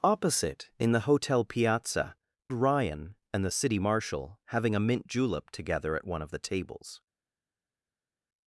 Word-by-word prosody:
Opposite 70 Hz, -, +2 dB
in 115 Hz, 0 st, +4 dB
the 115 Hz, -, +4 dB
hotel 140 Hz, -3 st, +3 dB
piazza 115 Hz, +1 st, +1 dB, 0.4 s
Ryan 120 Hz, -, +1 dB, 0.2 s
and 105 Hz, -3 st, 0 dB
the 95 Hz, -, 0 dB
City 120 Hz, -2 st, +2 dB
Marshal 105 Hz, -, -1 dB
having 115 Hz, -2 st, +1 dB
a 100 Hz, -, +2 dB
mint 120 Hz, +3 st, +1 dB
julep 125 Hz, -1 st, -1 dB
together 80 Hz, 0 st, -2 dB
at -, -, -4 dB
one 90 Hz, -4 st, -5 dB
of 75 Hz, -1 st, -10 dB
the -, -, -6 dB
tables. 95 Hz, -2 st, -6 dB
110 Hz, 140 wpm, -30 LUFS, 95-120 Hz, 0.4 s, in